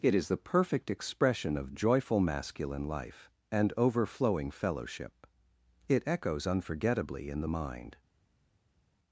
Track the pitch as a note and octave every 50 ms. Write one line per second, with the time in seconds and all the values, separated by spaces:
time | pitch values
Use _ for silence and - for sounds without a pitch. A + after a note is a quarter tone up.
0 | - C3 G2 G2 D#2+ - F2+ - _ - - F3+ F#3 - - C3+ _ - G2+ -
1 | - - - _ C#3+ C3 A#2 - - E2+ D2+ C#2+ C#2 C2+ C#2+ D2+ G2+ A2 B2 C3+
2 | - - A2+ G#2 F#2+ E2 D2 C#2+ C2+ - - - D2+ C#2 C#2+ C#2 C#2+ D2 D2+ C#2+
3 | B1 - - - - - _ _ _ _ A2 G#2 G#2 G2+ - A2+ A#2+ B2+ A2+ A#2+
4 | A2 - - - C3 A2+ G2 D#2 C#2 C#2+ - - - F#2+ D#2+ C2 A#1+ - - -
5 | - A1+ _ _ - _ _ _ _ _ _ _ _ _ _ _ _ - C#3 B2
6 | - C#3+ E3+ F3 - F#2 D#2 D2 - F#2 F#2 F#2+ F2+ - E2 D#2+ F#2 A2+ B2 A2
7 | E2 C#2 C#2 C2 C#2+ C#2+ C#2+ D2+ E2 E2+ E2 E2 D#2 C2+ B1 A#1+ A#1+ A1 - _
8 | _ _ _ _ _ _ _ _ _ _ _ _ _ _ _ _ _ _ _ _
9 | _ _